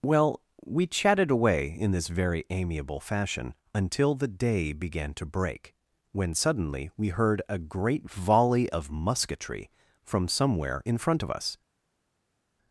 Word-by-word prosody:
Well, 150 +1 +4 0.2
we 175 +3 +1
chatted 195 -1 +4
away 95 - +3
in 105 +2 +1
this 85 -4 0
very 85 -2 -1
amiable 80 -6 -4
fashion 95 - -3 0.2
until 125 +9 +2
the 140 0 -1
day 95 -6 0
began 75 -1 -6
to - - -8
break, 95 +4 -5 0.4
when 95 -4 -2
suddenly 80 - 0
we 105 -1 -1
heard 105 -1 +2
a 100 - -2
great 95 - -2
volley 120 +5 +4
of 80 -3 -4
musketry 75 +1 -2 0.3
from 95 -4 -1
somewhere 80 - +1
in 120 0 +1
front 160 +8 +1
of - - -5
us. - - -3
95 Hz, 140 wpm, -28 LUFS, 80-120 Hz, 0.4 s, Well